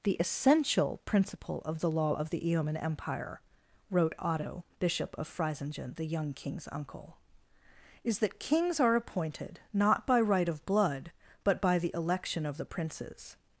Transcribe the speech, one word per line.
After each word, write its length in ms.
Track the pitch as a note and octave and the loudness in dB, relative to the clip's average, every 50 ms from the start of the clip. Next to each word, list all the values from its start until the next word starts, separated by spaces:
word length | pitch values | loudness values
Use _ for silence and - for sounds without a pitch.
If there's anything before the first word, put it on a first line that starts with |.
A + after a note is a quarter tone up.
| - | 2
"The 140 | G#3 - - | 0 2 2
essential 800 | G3 - - - - C4 D4+ D#4+ C#4+ - - F#3+ D3 C3+ - - _ | 0 -2 -2 4 6 6 6 6 6 2 2 2 2 2 -2 -8 _
principle 560 | - - G3 G3 - - - - - D#3 - - | 2 4 4 4 2 -2 -12 -8 -8 -8 -6 -4
of 160 | - D#3+ D#3 | -6 -4 0
the 100 | - E3 | 0 0
law 260 | D#3 D#3+ D#3 D3+ C#3+ | 2 2 2 2 0
of 160 | - D#3 D#3+ | 0 -2 -4
the 100 | - - | -4 -2
Eoman 400 | - E3+ E3+ E3 D3+ D3+ D3+ - | 0 0 0 0 0 -2 -2 -2
Empire," 600 | - D#3+ D#3+ - - - C3+ C3 B2+ - - - _ _ - _ _ _ _ _ _ _ | -2 -4 -4 -4 -4 -6 -6 -6 -6 -8 -12 -14 _ _ -20 _ _ _ _ _ _ _
wrote 240 | F#3+ F3 E3 D#3+ - | 2 2 2 2 0
Otto, 480 | - - E3+ E3 D3+ D3+ - - F3 - _ _ _ | -4 -4 -4 -2 -2 -4 -6 -8 -10 -14 _ _ _
Bishop 360 | F3+ F3 - - - - - | -2 -2 0 -2 -4 -6 -6
of 100 | - D#3 | -10 -10
Freisingen, 680 | - - - E3 D#3 D3+ - C#3 D3 D3+ - C3 B2+ - | -8 -4 -2 -2 -2 -2 -4 -6 -8 -8 -8 -10 -10 -8
the 100 | - D#3+ | -6 -6
young 280 | D#3 D#3+ D#3+ D#3 D3 C3+ | -4 -4 -4 -4 -4 -6
king's 340 | - - C#3 - - - - | -6 -8 -8 -8 -8 -10 -10
uncle, 460 | - D3+ C#3+ - - - - E3 - _ _ _ - - _ _ _ _ _ - - - - - - - _ | -10 -10 -10 -10 -12 -14 -14 -16 -20 _ _ _ -20 -20 _ _ _ _ _ -20 -20 -20 -20 -20 -20 -6 _
"is 160 | A#3+ G#3 - | -4 0 0
that 200 | A3 F#3+ - - | 0 0 0 -6
kings 400 | - - C#4+ E4 E4+ F4 E4+ - | 0 2 2 4 4 2 2 4
are 160 | C4+ A#3 A#3 | 4 4 4
appointed, 640 | A#3 A#3 - - F#3+ D#3+ D#3+ - - D3+ - - - - _ - | 2 0 -2 -4 -4 -4 -4 -6 -8 -10 -12 -12 -16 -18 _ 0
not 340 | G3 G3+ G#3 G#3 - - | 2 4 4 4 4 4
by 120 | - B3+ A#3+ | 4 4 4
right 300 | A3+ G#3 G3+ F3+ F3 E3 | 6 4 4 2 2 0
of 160 | D#3 D3+ _ | -2 -4 _
blood, 460 | - F#3+ G#3+ G3+ D#3 C#3 C3+ C3+ - - _ _ - - _ _ | 0 2 2 4 2 0 -4 -10 -14 -18 _ _ -20 -20 _ _
but 180 | G3+ F3+ E3 | 2 2 4
by 160 | - F3+ F3+ | 2 2 2
the 140 | F3 E3 E3+ - | 2 0 -2 -2
election 520 | F3 E3 E3 F3+ F#3 - - - E3 D3+ | -2 0 0 -2 -2 -2 -6 -4 -2 -2
of 120 | D3+ C#3+ | -4 -4
the 80 | D3+ C#3+ | -6 -8
princes." 720 | - - - D#3+ D#3 - - - - - - - - - _ _ _ _ _ | -8 -6 -6 -6 -6 -6 -8 -12 -12 -12 -16 -18 -20 -20 _ _ _ _ _